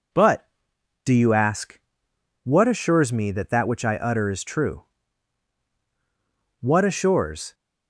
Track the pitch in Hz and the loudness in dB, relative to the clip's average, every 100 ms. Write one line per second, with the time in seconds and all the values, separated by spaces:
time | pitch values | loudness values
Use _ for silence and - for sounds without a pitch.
0 | _ 160 208 131 _ _ _ _ _ _ | _ 2 2 2 _ _ _ _ _ _
1 | - 123 117 107 107 104 - - _ _ | 0 2 4 4 2 -2 -12 -20 _ _
2 | _ _ _ _ 123 156 233 220 - 165 | _ _ _ _ 0 2 2 0 0 0
3 | 135 117 104 101 92 117 107 120 117 107 | 2 -2 -4 -4 -2 -2 0 -2 -4 -2
4 | 117 113 101 98 - - 123 71 _ _ | -2 -2 -2 -6 -8 -4 -4 -6 _ _
5 | _ _ _ _ _ _ _ _ _ _ | _ _ _ _ _ _ _ _ _ _
6 | _ _ _ _ _ _ 120 165 202 - | _ _ _ _ _ _ 0 2 0 0
7 | 190 175 80 78 - _ _ _ | 0 0 -2 -8 -16 _ _ _